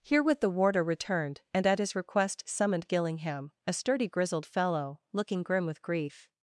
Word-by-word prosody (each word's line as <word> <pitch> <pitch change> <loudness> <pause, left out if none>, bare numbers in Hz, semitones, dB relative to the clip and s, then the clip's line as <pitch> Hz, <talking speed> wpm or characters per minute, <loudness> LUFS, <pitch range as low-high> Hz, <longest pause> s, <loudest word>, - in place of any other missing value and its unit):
Herewith 295 0 +4
the 215 - +4
warder 190 0 +4
returned, 165 -3 -2
and 190 +1 +3
at 195 0 +6
his 200 -2 -1
request 195 +1 0
summoned 185 -4 +1
Gillingham, 160 -5 -2 0.2
a - - +1
sturdy 255 +6 +1
grizzled 175 -3 -1
fellow, 155 -6 -1
looking 205 -3 -2
grim 185 0 +1
with 155 -1 -7
grief. 160 -4 -4
180 Hz, 165 wpm, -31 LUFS, 160-195 Hz, 0.2 s, at